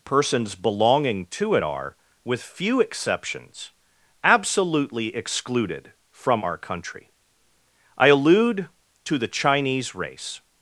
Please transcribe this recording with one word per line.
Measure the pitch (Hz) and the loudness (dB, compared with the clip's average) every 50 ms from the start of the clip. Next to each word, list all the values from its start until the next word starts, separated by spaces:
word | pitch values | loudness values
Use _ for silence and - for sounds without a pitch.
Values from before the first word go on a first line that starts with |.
| _ | _
Persons | - 135 139 143 - 143 123 113 101 - | 0 0 0 2 2 0 -2 -2 -4 -8
belonging | - - 113 104 101 110 117 131 151 147 131 107 95 90 | -2 -2 -2 2 4 4 4 4 4 2 -2 -4 -4 -8
to | _ - - 202 220 190 | _ -6 -6 -2 0 0
it | 110 | 0
are, | - 76 71 67 67 69 - _ _ _ _ _ _ | 0 -2 -4 -6 -8 -10 -14 _ _ _ _ _ _
with | 117 123 117 | -4 -4 -4
few | - - - - 175 214 254 262 | -6 -16 -8 -4 -2 0 0 0
exceptions, | 220 - - - - 113 92 - - - - 64 62 - _ - - - _ _ _ _ _ _ _ _ _ _ - | 0 -2 -4 -6 -4 -4 -4 -4 -4 -10 -10 -10 -14 -18 _ -18 -18 -18 _ _ _ _ _ _ _ _ _ _ 4
absolutely | 175 220 233 190 - - 208 190 175 160 151 143 113 117 117 113 110 - | 4 4 4 2 -2 0 0 0 2 2 0 0 0 -4 -4 -4 -4 -4
excluded | 117 107 - - - - 120 123 123 110 90 80 69 - - _ _ _ _ | -6 -8 -6 -8 -8 -6 -2 -2 -2 0 -2 -4 -10 -10 -18 _ _ _ _
from | _ - - 131 123 110 101 | _ -6 0 0 0 2 0
our | 87 85 | -4 -6
country. | - - - 95 87 80 - - - - _ _ _ _ _ _ _ _ _ _ _ _ _ _ _ _ _ _ | -6 -8 -8 -8 -8 -8 -12 -14 -14 -20 _ _ _ _ _ _ _ _ _ _ _ _ _ _ _ _ _ _
I | - 127 143 | 4 6 6
allude | 143 139 139 156 180 214 233 240 226 190 175 - _ _ _ _ _ _ _ | 6 6 6 6 6 6 6 2 0 -4 -8 -10 _ _ _ _ _ _ _
to | - 160 131 | -4 -4 -4
the | 117 107 | -4 -4
Chinese | - - - 147 139 143 139 135 131 131 120 - - | -4 0 2 2 2 2 0 -2 -2 -4 -6 -8 -8
race. | 92 82 67 65 - - - - - _ _ _ _ | -8 -8 -8 -8 -12 -14 -14 -14 -14 _ _ _ _